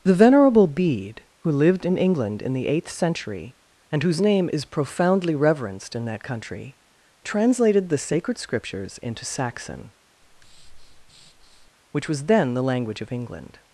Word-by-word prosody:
The 190 0 +5
Venerable 240 0 +8
Bede, 140 - -3 0.2
who 165 - -1
lived 165 +5 +3
in 180 +2 +1
England 140 - 0
in 130 - -4
the 130 -1 -4
eighth 155 +5 -2
century, 130 - -5 0.4
and 155 -1 -1
whose 175 0 0
name 195 -4 +3
is 150 -4 -3
profoundly 175 +3 0
reverenced 130 -10 -1
in 115 0 -6
that 110 -2 -8
country, 120 0 -11 0.4
translated 215 -3 +2
the 145 -2 0
Sacred 175 - -3
Scriptures 100 -5 -7
into 115 -2 -9
Saxon, 125 -4 -7 2.0
which 145 - -4
was 150 -3 -5
then 210 - +3
the 125 +1 -2
language 125 -5 -3
of 110 - -11
England. 120 -1 -11
150 Hz, 145 wpm, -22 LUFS, 120-185 Hz, 2.0 s, Venerable